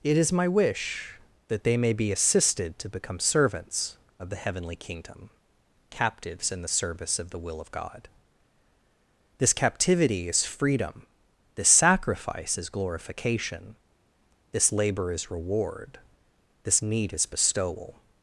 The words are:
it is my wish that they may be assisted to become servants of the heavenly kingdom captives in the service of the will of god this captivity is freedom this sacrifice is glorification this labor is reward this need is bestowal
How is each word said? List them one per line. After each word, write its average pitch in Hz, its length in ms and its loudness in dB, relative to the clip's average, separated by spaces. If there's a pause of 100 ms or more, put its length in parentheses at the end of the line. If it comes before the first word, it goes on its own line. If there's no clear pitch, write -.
it 151 140 4
is 165 160 4
my 180 140 2
wish - 640 0 (340)
that 107 160 -2
they 117 140 4
may 117 160 4
be 107 180 0
assisted - 680 2
to 107 100 -10
become 95 300 -8
servants - 800 0 (220)
of 92 120 -10
the 101 40 -6
heavenly 87 400 -6
kingdom - 540 -14 (640)
captives - 600 -4
in 87 120 -8
the 82 40 -8
service - 520 -2
of 87 100 -8
the 92 80 -10
will 82 240 -8
of 80 140 -12
god - 340 -10 (1300)
this 131 140 4
captivity 131 760 2
is - 160 0
freedom 131 640 -2 (500)
this - 100 0
sacrifice - 920 4
is 85 120 -8
glorification 95 1040 -4 (760)
this - 180 4
labor 104 400 0
is 85 200 -6
reward 90 680 -4 (640)
this - 180 2
need 107 320 0
is 95 120 -2
bestowal - 720 -2 (240)